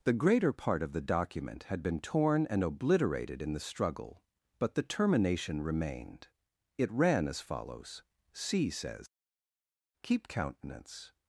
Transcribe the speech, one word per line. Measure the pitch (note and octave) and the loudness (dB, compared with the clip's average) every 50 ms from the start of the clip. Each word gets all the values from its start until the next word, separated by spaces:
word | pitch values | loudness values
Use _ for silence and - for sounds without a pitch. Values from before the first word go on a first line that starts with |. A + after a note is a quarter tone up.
| _ | _
The | C3 A#2+ | 2 2
greater | A2+ C3+ F#3 A3+ B3 F#3+ D3 | 4 4 4 4 6 4 2
part | - - - A#2+ F#2+ D2+ | 0 2 0 2 2 2
of | D#2+ C#2+ C#2+ | 0 0 -2
the | E2 | -4
document | C#2 - F2 E2+ F2+ - - D2+ C#2 A#1 A1+ B1 - | 0 2 2 2 2 0 -4 -6 -6 -6 -8 -10 -6
had | - G2 F2 D2+ | -6 -6 -2 0
been | F2+ E2+ D#2 | 0 -2 -2
torn | - - - D#3+ D3+ D3+ D3+ D#3 D#3 | -4 0 0 2 4 4 4 2 2
and | - G#2+ G2 F#2 | 2 2 2 2
obliterated | E2 D2 - B2+ C#3 F#3 F3+ D3 E2+ C#2+ B1 A#1+ B1+ C#2 C#2 | 2 0 -2 2 2 4 4 4 2 0 -2 -4 -6 -6 -6
in | D2+ D2+ | -4 -4
the | D2+ D2 | -4 -4
struggle, | - - - - G#2+ E2+ C#2+ - - - - - _ _ _ _ _ _ _ | -4 -8 -2 0 -2 0 0 -4 -10 -12 -14 -20 _ _ _ _ _ _ _
but | _ A#2+ A2+ _ | _ -2 0 _
the | D3+ | -2
termination | C#3 _ - - G#3 G#3 F3 A#2+ F#2+ F2+ F2+ E2+ - - D#2+ D2+ | -2 _ -2 2 4 4 6 6 6 4 2 0 -2 -4 -4 -2
remained. | D2 D#2 D#2+ D#2+ D#2+ D2+ C2 B1 A1+ G1+ - - - _ _ _ _ _ _ _ _ _ _ | -2 0 0 0 0 -2 -4 -8 -12 -14 -16 -18 -20 _ _ _ _ _ _ _ _ _ _
It | - B2+ - | -2 -2 0
ran | A2 B2 D#3+ F3+ D#3+ G2 D#2 | 2 2 4 4 4 4 2
as | C#2 C#2 - | 0 -2 -6
follows: | - - C#2+ A#1+ A1+ B1 A#1+ A1+ A#1 - - - _ _ _ _ _ _ | -8 -6 -8 -8 -6 -8 -10 -12 -12 -16 -16 -18 _ _ _ _ _ _
C. | _ - - - - G3 D3 F#2 | _ -8 -4 0 2 2 2 0
Says... | - - - B1+ A1 - - - _ _ _ _ _ _ _ _ _ _ _ _ _ _ _ _ _ _ | -2 -6 -8 -8 -8 -10 -14 -18 _ _ _ _ _ _ _ _ _ _ _ _ _ _ _ _ _ _
Keep | - - A#3+ A#3 - - | -4 -2 -2 -2 -2 -6
countenance. | - A2+ D#2+ C#2 - _ - C#2 C2 A1+ - - - - - - _ _ _ | -4 -2 -2 -4 -6 _ -12 -12 -12 -12 -14 -16 -16 -16 -16 -18 _ _ _